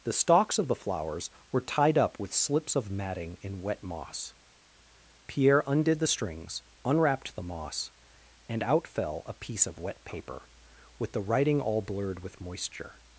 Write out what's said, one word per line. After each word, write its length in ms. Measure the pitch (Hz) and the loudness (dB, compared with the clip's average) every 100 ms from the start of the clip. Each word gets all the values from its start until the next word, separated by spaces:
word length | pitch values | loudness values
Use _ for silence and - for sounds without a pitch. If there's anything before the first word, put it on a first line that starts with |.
The 100 | - | -2
stalks 440 | - - 170 214 - | 0 6 6 6 0
of 100 | 143 | 0
the 120 | 120 | -2
flowers 500 | - 87 80 78 - - - | -2 -2 -2 -4 -8 -14 -2
were 100 | 127 | -2
tied 340 | - - 151 | 0 4 6
up 220 | 151 107 - | 6 2 0
with 160 | 98 | -4
slips 420 | - - 147 - | -2 2 0 0
of 140 | 143 104 | -2 -2
matting 480 | 98 98 90 85 90 | -4 -4 -4 -8 -8
in 200 | 98 98 | -8 -4
wet 220 | 98 104 | -4 -4
moss. 500 | 92 82 69 - - - - - _ - - - - - - | -6 -8 -8 -10 -12 -14 -20 -20 _ -20 -20 -20 -20 -20 -8
Pierre 360 | - 135 143 139 | 4 6 6 4
undid 320 | 143 156 156 | 2 2 2
the 80 | 156 | 0
strings, 560 | - 101 80 82 - - - 117 | 0 -4 -6 -10 -12 -14 -6 0
unwrapped 500 | 160 156 131 - - | 2 2 0 -6 -10
the 60 | |
moss, 500 | 87 85 78 - - _ - - - - - | -8 -8 -8 -8 -10 _ -20 -20 -20 -20 -6
and 140 | 117 | -4
out 260 | 107 156 - | 2 2 2
fell 340 | - 82 78 - | -4 -2 -4 -8
a 80 | |
piece 320 | - - 110 - | -12 -8 2 2
of 120 | 80 | 2
wet 240 | 90 - - | -8 -8 -10
paper, 420 | 85 69 65 - - - - - - | -10 -8 -12 -14 -20 -20 -20 -20 -6
with 140 | 110 | -4
the 80 | 117 | -2
writing 400 | 98 117 143 147 | 0 2 4 2
all 220 | 120 110 | 2 0
blurred 420 | 101 98 98 90 | -2 -4 -2 -4
with 160 | 92 - | -8 -10
moisture. 600 | 87 90 - - - - - | -10 -8 -8 -8 -12 -12 -20